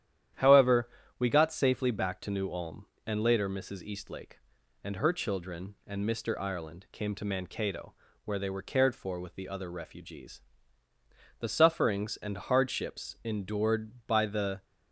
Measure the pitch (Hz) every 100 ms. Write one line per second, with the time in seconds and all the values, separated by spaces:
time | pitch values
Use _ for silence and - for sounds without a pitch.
0 | _ _ _ - 135 139 127 123 117 -
1 | - _ 123 143 160 - 135 131 127 110
2 | 92 92 - 98 95 87 85 92 - _
3 | - 107 113 117 98 98 - 98 92 101
4 | - 78 - - _ _ _ _ 104 95
5 | 147 180 - 98 87 85 98 - - 101
6 | 104 113 - 107 98 92 78 85 - -
7 | 104 101 104 95 92 - 104 90 - _
8 | _ _ - 101 98 95 - 131 131 -
9 | 95 90 90 - 95 95 90 87 80 90
10 | 82 78 64 - _ _ _ _ _ _
11 | _ _ - _ 113 - 165 - 127 101
12 | 104 - 104 95 - 127 131 - 87 -
13 | - - 117 107 95 104 110 113 110 120
14 | - 110 107 104 101 95 _ _ _